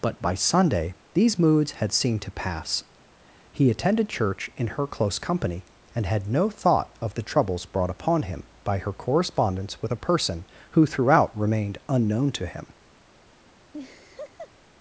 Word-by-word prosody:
But - - -3
by 85 - 0
Sunday 95 - +3 0.2
these 215 +4 +4
moods 155 -3 +4
had 110 -3 -3
seemed 115 -5 +2
to - - -10
pass; - - -3 0.7
he 135 -3 +4
attended 205 - +1
church 100 - -2
in 115 -6 -4
her 140 -1 -2
close 110 -7 -1
company, 95 - -3 0.3
and 115 -4 -2
had 105 -3 -1
no 145 - +1
thought 185 -5 +1
of 115 -3 -4
the 115 - -5
troubles 90 -2 0
brought 95 -1 -2
upon 160 - 0
him 90 - -9 0.2
by 100 -1 -1
her 100 +2 -5
correspondence 115 - -1
with 110 +2 -3
a 120 -2 -5
person 95 - 0 0.3
who 160 -2 +7
throughout 125 -4 +4
remained 105 -1 -1
unknown 125 +1 +2
to - - -5
him. - - -12
115 Hz, 155 wpm, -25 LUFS, 100-155 Hz, 0.7 s, who